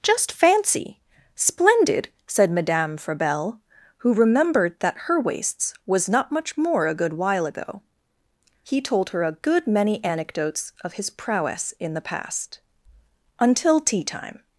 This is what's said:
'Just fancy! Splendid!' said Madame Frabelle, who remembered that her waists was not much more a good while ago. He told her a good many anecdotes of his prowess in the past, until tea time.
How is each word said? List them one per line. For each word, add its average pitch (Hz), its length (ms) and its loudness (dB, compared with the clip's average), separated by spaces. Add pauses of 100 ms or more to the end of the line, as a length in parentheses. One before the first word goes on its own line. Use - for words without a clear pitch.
'Just - 280 2
fancy! - 680 2 (360)
Splendid!' - 720 4 (160)
said 196 240 4
Madame 160 480 0
Frabelle, 156 600 -4 (380)
who 240 160 2
remembered 226 680 4
that - 260 -2
her 339 140 0
waists - 540 -4 (120)
was 190 240 0
not 240 220 0
much 311 260 -6
more 302 300 0
a 160 80 -2
good 165 180 -2
while 180 320 -2
ago. - 360 -10 (840)
He 269 180 -2
told 202 300 -2
her 175 120 -2
a 160 100 -2
good 339 340 -2
many 208 360 0
anecdotes 160 680 -4 (120)
of 170 100 -8
his - 160 -8
prowess - 680 -6
in 165 160 -6
the 160 80 -6
past, - 580 -10 (800)
until 277 400 4
tea 220 240 -2
time. - 360 -10 (180)